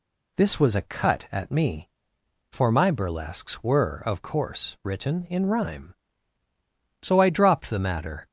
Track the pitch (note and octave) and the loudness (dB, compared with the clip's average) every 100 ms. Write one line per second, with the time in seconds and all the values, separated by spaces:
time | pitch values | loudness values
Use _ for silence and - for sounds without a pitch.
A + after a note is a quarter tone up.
0 | _ _ _ - G3+ - C#3 G2+ - - | _ _ _ 0 2 4 2 2 -4 -2
1 | - G2 - G2 - D3 D3+ D#2 - _ | 0 0 -4 -8 -2 0 0 -2 -12 _
2 | _ _ _ _ _ - A#2+ A#2+ F#3+ C3 | _ _ _ _ _ 0 4 4 4 2
3 | F#2+ E2 D#2 - - - A2+ C#3+ G2+ - | -2 -4 -6 -8 -6 -4 0 2 2 -2
4 | A2+ G2 - D#3 B2+ - - - G2+ F#2+ | -4 -4 -4 -4 -4 -6 -8 -8 -6 -4
5 | C3+ F3 F3 F3+ F#3+ A3+ E3 D2 D#2 - | -2 -4 -4 -2 0 0 -4 -8 -14 -20
6 | _ _ _ _ _ _ _ _ _ _ | _ _ _ _ _ _ _ _ _ _
7 | - F#3 F#3 E3 G3 E3+ - G2+ F#2 E2 | 0 4 4 6 4 4 0 -2 -2 -2
8 | D#2 D2+ - | -6 -10 -12